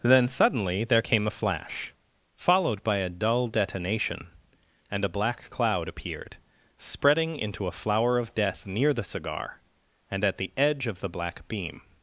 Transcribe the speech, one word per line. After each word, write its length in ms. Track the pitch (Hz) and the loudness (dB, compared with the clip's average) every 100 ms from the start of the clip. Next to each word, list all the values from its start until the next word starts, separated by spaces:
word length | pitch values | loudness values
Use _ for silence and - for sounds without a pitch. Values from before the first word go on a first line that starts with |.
Then 260 | 120 131 123 | 6 6 4
suddenly 560 | - 220 139 95 92 | 2 2 2 0 0
there 180 | 113 113 | 2 2
came 260 | - 110 107 | 4 2 2
a 40 | |
flash, 600 | - 104 82 - - - _ _ _ _ | 0 -2 -2 -6 -10 -12 _ _ _ _
followed 480 | _ - 185 165 104 | _ 2 4 2 -2
by 140 | - 101 | 0 0
a 120 | 92 | 0
dull 380 | 90 110 123 120 | 0 0 2 0
detonation, 800 | 110 98 95 87 110 - - 87 - _ _ _ _ _ | 0 0 -2 -2 -2 -2 -6 -12 -20 _ _ _ _ _
and 160 | 101 | -2
a 40 | 98 | -2
black 420 | 101 110 120 - | 0 0 -2 -10
cloud 400 | - 117 95 85 | -2 0 0 -2
appeared, 480 | - 90 78 - - _ _ _ _ | -8 -8 -8 -10 -16 _ _ _ _
spreading 600 | - - 143 156 160 165 | -6 2 2 2 0 -2
into 300 | 107 90 95 | -6 -2 -4
a 60 | |
flower 440 | - 110 107 120 123 | -2 0 2 4 2
of 160 | 113 | 0
death 320 | - 101 - 95 | 0 0 -2 -6
near 260 | 98 147 | 0 2
the 100 | 120 | 2
cigar, 580 | 101 92 78 76 - - _ _ _ _ _ | -2 -4 -4 -6 -8 -10 _ _ _ _ _
and 120 | 98 | 0
at 140 | 101 - | 0 0
the 160 | 95 - | -6 2
edge 300 | 147 147 123 | 2 2 -4
of 140 | 92 | -4
the 80 | 95 | -4
black 380 | 87 87 - - | -2 -4 -6 -6
beam. 320 | 110 76 71 - _ | -6 -6 -10 -20 _